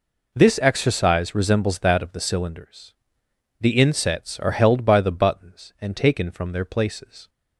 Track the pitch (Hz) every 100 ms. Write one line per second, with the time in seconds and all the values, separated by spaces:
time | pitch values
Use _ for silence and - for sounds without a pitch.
0 | _ _ _ 123 220 - 135 - 131 -
1 | 92 85 90 104 95 107 101 92 - 90
2 | 90 - - 92 87 82 - - - _
3 | _ _ _ _ _ _ 117 117 139 151
4 | - 82 - - 95 98 113 127 110 104
5 | 95 87 98 - 87 _ - _ 104 98
6 | 143 - 90 - 90 90 90 - 107 -
7 | - - - _ _